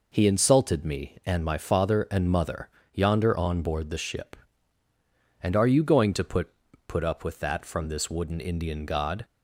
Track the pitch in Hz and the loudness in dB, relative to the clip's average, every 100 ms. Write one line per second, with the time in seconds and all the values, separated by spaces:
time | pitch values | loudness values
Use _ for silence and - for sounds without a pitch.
0 | _ - 104 98 - 135 127 80 78 69 | _ 2 4 4 4 4 4 -4 -2 -6
1 | 69 - - 87 78 76 - 98 95 107 | -10 -10 -2 -2 0 -4 0 2 4 0
2 | - 98 90 90 80 - - _ _ - | 0 0 2 2 0 -6 -14 _ _ 0
3 | 98 107 110 - 87 87 80 80 78 85 | 2 4 2 2 0 -2 -2 -4 -6 -8
4 | - - - - _ _ _ _ _ _ | -6 -10 -12 -20 _ _ _ _ _ _
5 | _ _ _ _ 90 104 120 135 160 147 | _ _ _ _ -2 2 4 4 4 4
6 | 107 95 92 90 85 _ _ _ - 87 | 4 0 -2 -2 -4 _ _ _ -6 -2
7 | 82 78 - - 73 73 - 85 78 76 | -2 -4 -8 -6 -6 -6 -6 -6 -4 -6
8 | - 82 82 82 90 85 82 76 76 78 | -4 -4 -4 -6 -4 -4 -4 -6 -4 -2
9 | 76 92 - _ | -2 -6 -10 _